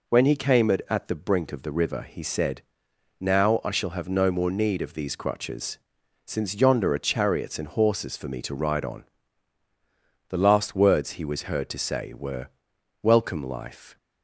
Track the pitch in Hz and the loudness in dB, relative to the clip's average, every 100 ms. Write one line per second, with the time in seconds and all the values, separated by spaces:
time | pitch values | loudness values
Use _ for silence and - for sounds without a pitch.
0 | _ 120 131 143 131 123 110 95 - 107 | _ 4 6 2 4 4 4 0 0 -4
1 | - 80 95 95 78 69 76 73 85 62 | -2 -6 0 0 0 -8 -4 -2 -2 -2
2 | 62 - 78 - 76 65 _ _ _ _ | -8 -10 -8 -2 -2 -4 _ _ _ _
3 | _ _ 92 95 104 113 - 95 87 90 | _ _ 0 2 2 2 -2 -4 -4 -6
4 | 87 95 95 90 90 98 107 92 73 76 | -2 2 2 2 -2 0 -2 -2 -4 -6
5 | 71 - - - - 57 - - _ _ | -8 -4 -6 -6 -8 -8 -10 -14 _ _
6 | _ _ - 110 101 101 131 127 92 73 | _ _ -8 -6 -6 2 4 4 2 0
7 | - 120 104 82 58 - 76 - 110 98 | -2 0 0 0 -4 -8 -6 0 0 0
8 | 69 - 73 65 - 69 76 76 65 53 | -8 -10 -8 -8 -8 -4 -2 -2 -4 -10
9 | - _ _ _ _ _ _ _ _ _ | -16 _ _ _ _ _ _ _ _ _
10 | _ _ _ 90 98 104 - 95 98 82 | _ _ _ 2 4 4 2 4 4 4
11 | 71 - 76 73 - 78 69 71 - 64 | 0 -8 -6 -6 -4 -4 -4 -8 -6 -6
12 | 52 60 69 65 64 _ _ _ _ _ | -6 -10 -8 -8 -10 _ _ _ _ _
13 | 107 117 113 82 65 62 57 - - _ | 4 4 4 -6 -6 -8 -10 -16 -20 _
14 | _ _ | _ _